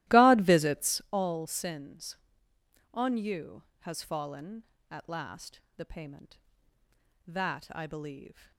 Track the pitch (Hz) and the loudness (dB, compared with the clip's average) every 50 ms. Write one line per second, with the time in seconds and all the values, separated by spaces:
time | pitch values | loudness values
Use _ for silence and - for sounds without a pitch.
0 | _ _ - 233 247 262 254 220 185 180 180 160 147 147 143 - - - - - | _ _ 8 10 10 10 8 8 8 6 6 6 6 2 -2 -2 -2 -4 -4 -4
1 | - _ - 196 190 180 170 165 160 156 - - - 180 160 147 139 92 - 165 | -6 _ -2 -2 -2 -2 -4 -6 -8 -8 -8 -8 -6 -8 -8 -10 -14 -16 -18 -16
2 | - - - _ _ _ _ _ _ _ _ _ _ _ _ _ _ _ - 233 | -16 -16 -16 _ _ _ _ _ _ _ _ _ _ _ _ _ _ _ -6 -4
3 | 247 262 247 226 202 214 196 165 135 - 90 - - _ _ _ - 180 160 - | -2 -2 -2 -2 -2 -4 -4 -6 -8 -12 -16 -20 -20 _ _ _ -12 -10 -10 -10
4 | - - 165 151 147 147 143 139 147 180 220 226 220 _ _ _ _ _ 156 147 | -8 -6 -6 -6 -6 -8 -10 -12 -12 -14 -14 -16 -18 _ _ _ _ _ -16 -14
5 | - - 170 165 143 90 92 160 - - - - _ _ _ - 165 _ - 170 | -10 -10 -8 -8 -8 -10 -12 -14 -16 -20 -20 -20 _ _ _ -16 -14 _ -12 -12
6 | 156 143 143 - - _ - - _ _ _ _ _ _ _ _ _ _ _ _ | -12 -14 -14 -18 -20 _ -20 -20 _ _ _ _ _ _ _ _ _ _ _ _
7 | _ _ _ _ _ 175 165 190 190 175 143 135 - - - 160 160 151 160 156 | _ _ _ _ _ -10 -6 -4 -4 -4 -4 -8 -12 -14 -10 -10 -10 -10 -10 -10
8 | 147 147 139 135 - - - - - - _ | -10 -10 -12 -14 -16 -20 -20 -20 -20 -20 _